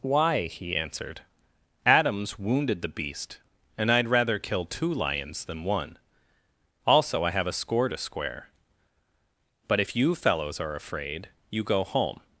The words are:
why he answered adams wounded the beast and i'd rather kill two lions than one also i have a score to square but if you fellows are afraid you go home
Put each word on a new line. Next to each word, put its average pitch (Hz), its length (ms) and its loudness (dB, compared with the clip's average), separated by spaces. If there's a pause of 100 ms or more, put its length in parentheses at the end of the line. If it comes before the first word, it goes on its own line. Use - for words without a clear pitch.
why 139 460 2
he 87 280 -6
answered 78 460 -4 (640)
adams 123 540 4
wounded 113 420 0
the 82 60 -4
beast - 520 -10 (380)
and 110 140 2
i'd 120 160 4
rather 117 320 2
kill 92 260 -2
two 165 260 -4
lions 73 540 -4
than 82 180 -8
one 82 340 -2 (880)
also 131 380 6
i 85 80 2
have 90 160 0
a 87 60 -2
score 120 340 -2
to 92 100 -4
square 67 520 -8 (1160)
but 104 120 2
if - 160 -2
you 143 200 2
fellows 78 440 0
are 78 160 -4
afraid 73 540 -8 (200)
you 107 140 -4
go 101 200 0
home 92 380 -2 (180)